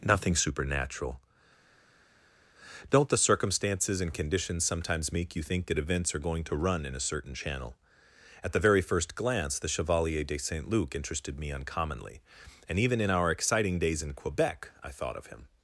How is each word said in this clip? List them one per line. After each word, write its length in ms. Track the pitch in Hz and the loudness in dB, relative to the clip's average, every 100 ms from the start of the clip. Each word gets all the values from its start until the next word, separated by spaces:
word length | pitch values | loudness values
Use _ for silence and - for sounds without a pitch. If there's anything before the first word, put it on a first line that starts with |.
"Nothing 320 | - 101 95 | 4 4 4
supernatural. 840 | 80 - 71 69 69 65 - 64 62 _ _ _ _ _ _ _ _ _ _ _ _ _ - - - - | 2 2 0 -2 -2 -4 -4 -6 -6 _ _ _ _ _ _ _ _ _ _ _ _ _ -20 -20 -18 4
Don't 200 | 135 147 | 4 6
the 80 | 120 | 4
circumstances 800 | - 101 101 - 101 95 - 92 | 6 4 4 2 0 0 0 0
and 140 | 87 | 0
conditions 500 | - 78 90 - 87 | -2 0 0 0 -2
sometimes 500 | - 85 - 82 78 | 0 -2 -2 -2 0
make 220 | 85 90 | -2 -2
you 80 | 85 | -6
think 260 | 76 90 87 | -2 -2 0
that 120 | 78 | -2
events 360 | 76 90 87 | 2 0 0
are 60 | 78 | -2
going 240 | 82 82 | -2 -2
to 120 | 80 73 | -2 0
run 280 | 90 87 | 2 0
in 100 | 69 | -4
a 120 | 65 - | -6 -4
certain 280 | 76 - | -4 -6
channel? 420 | 64 - 69 60 - _ _ - - - - | -8 -6 -6 -8 -14 _ _ -20 -20 -20 -8
At 100 | 90 | -2
the 80 | 95 | 4
very 220 | 107 101 | 6 6
first 340 | 90 90 80 - | 4 0 0 -2
glance 420 | 117 120 71 - | 0 0 0 -4
the 100 | 92 | -4
Chevalier 560 | - 85 85 82 78 | -2 2 2 2 0
de 140 | 73 73 | -2 -4
Saint 300 | - 80 73 | -4 -6 -2
Luc 260 | 110 80 | 0 0
interested 440 | 73 73 76 - 69 | -4 -6 -6 -6 -8
me 140 | 76 | -8
uncommonly, 680 | 69 69 - 78 64 50 - _ - - - - | -8 -6 -4 -4 -4 -10 -16 _ -20 -20 -20 -2
and 100 | 87 | 2
even 220 | 123 120 | 2 2
in 100 | 101 | 4
our 200 | 92 85 | 4 4
exciting 480 | 80 - 110 101 90 | 2 2 2 2 2
days 240 | 82 78 | 2 0
in 120 | 78 | -4
Quebec 560 | 69 - 73 160 - - - | -6 -6 0 0 -2 -16 -14
I 80 | - | -16
thought 260 | - 64 - | -8 -6 -6
of 100 | - | -12
him. 240 | 57 58 _ | -18 -18 _